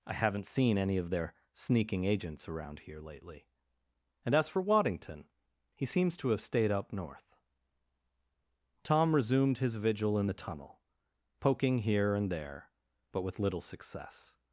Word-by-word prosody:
I - - -6
haven't 100 -3 0
seen 120 -4 +3
any 95 0 +1
of 90 -2 -3
their 85 -3 -3 0.2
sneaking 110 -6 +1
agents 95 -7 -2
around 75 -2 -9
here 75 - -14
lately, 75 -2 -16 0.8
and - - +3
as 155 0 +4
for 190 +4 0
Waddington 210 +2 +1 0.5
he - - -4
seems 180 -2 +1
to 135 - -2
have 110 -2 +1
stayed 110 -3 +2
up 100 -1 -2
North." 85 -10 -10 1.5
Tom 155 +1 +4
resumed 135 -1 +3
his 125 -3 0
vigil 105 -1 +1
in 100 -1 +1
the 100 - 0
tunnel, 80 -6 -11 0.6
poking 135 -2 +2
here 105 -2 +2
and 100 -2 -1
there, 70 -4 -8 0.4
but 95 - -2
with 95 +1 -6
little 100 -4 -1
success. - - -10
105 Hz, 155 wpm, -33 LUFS, 90-130 Hz, 1.5 s, as